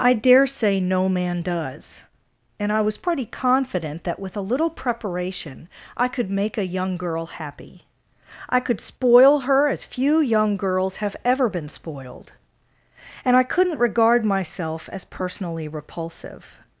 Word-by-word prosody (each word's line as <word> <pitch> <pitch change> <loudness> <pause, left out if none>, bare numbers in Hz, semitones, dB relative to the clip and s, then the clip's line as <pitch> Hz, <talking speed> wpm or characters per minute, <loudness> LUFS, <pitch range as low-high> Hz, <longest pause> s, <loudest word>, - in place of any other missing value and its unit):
I 245 0 +6
dare 255 +4 +6
say 215 -7 +1
no 185 0 +1
man 180 -2 -1
does 170 -6 -5 0.6
and 205 0 0
I 215 +1 +2
was 210 0 -1
pretty 335 -8 -1
confident 210 - -1
that 170 - -4
with 195 0 -8
a - - -2
little 255 +12 0
preparation, 185 - -5 0.3
I 245 - +3
could 245 -5 -4
make 200 +4 -2
a 195 - -1
young 185 +1 -3
girl 165 -2 -4
happy. 160 +2 -11 0.7
I 250 - +4
could 240 -4 -2
spoil 255 +3 +6
her 275 +2 +3
as 285 - -2
few 285 +5 +1
young 215 -7 +2
girls 190 -1 -1
have 205 -1 -3
ever 250 0 +3
been 170 -7 -6
spoiled; 135 -6 -10 0.9
and 250 -1 +5
I 255 - +8
couldn't 345 +5 0
regard 235 0 +4
myself 180 -5 -2
as 195 - -7
personally 175 -3 -5
repulsive. 160 +2 -9
200 Hz, 155 wpm, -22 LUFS, 180-250 Hz, 0.9 s, I